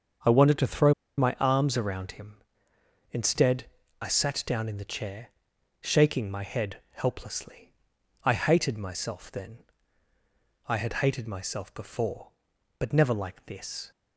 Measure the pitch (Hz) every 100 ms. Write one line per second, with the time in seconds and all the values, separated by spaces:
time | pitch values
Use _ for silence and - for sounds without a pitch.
0 | _ _ 120 120 143 147 131 - 147 143
1 | _ - 127 - 131 135 143 123 104 95
2 | 92 - 104 107 _ _ _ _ _ _
3 | _ 120 - - 131 127 - _ _ _
4 | - - 143 - - 117 110 101 101 -
5 | 104 101 120 _ _ _ _ _ - 151
6 | 151 139 101 98 98 123 104 - _ -
7 | 131 - 110 - - - - _ _ _
8 | _ _ 131 113 - - - 107 95 92
9 | - 104 - - 95 113 _ _ _ _
10 | _ _ _ _ _ _ - 113 117 -
11 | 139 131 113 95 - 104 - - - -
12 | 110 - - _ _ _ _ _ 113 147
13 | 135 107 92 - - 98 - - - _
14 | _